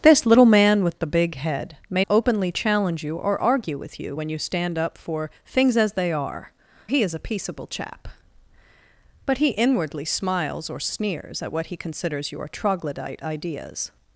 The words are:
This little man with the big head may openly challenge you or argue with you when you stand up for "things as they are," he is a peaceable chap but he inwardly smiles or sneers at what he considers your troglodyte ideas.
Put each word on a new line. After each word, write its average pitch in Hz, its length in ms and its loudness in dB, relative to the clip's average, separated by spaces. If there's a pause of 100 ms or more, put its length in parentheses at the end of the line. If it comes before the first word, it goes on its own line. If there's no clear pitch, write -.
This 302 240 8
little 233 200 8
man 208 380 6
with 175 160 0
the 165 60 0
big 170 300 0
head 143 420 -6 (120)
may 185 200 0
openly 208 420 2
challenge 202 520 0
you 151 120 -4
or 190 240 -2
argue 220 380 0
with - 220 -12
you - 160 -6
when 156 160 -6
you 156 80 -4
stand 175 400 -4
up 160 180 -2
for 156 340 -6 (160)
"things 254 300 2
as 214 160 4
they 180 200 -2
are," 143 400 -6 (340)
he 269 140 0
is 180 120 0
a 156 60 -6
peaceable - 480 -6
chap - 420 -10 (1160)
but 262 120 0
he 294 100 4
inwardly 185 560 0
smiles 160 640 -4
or 139 100 -8
sneers - 640 -6
at 135 80 -6
what 160 160 -4
he 170 100 -8
considers 151 540 -6
your - 160 -8
troglodyte 147 760 -6
ideas. 156 720 -8 (240)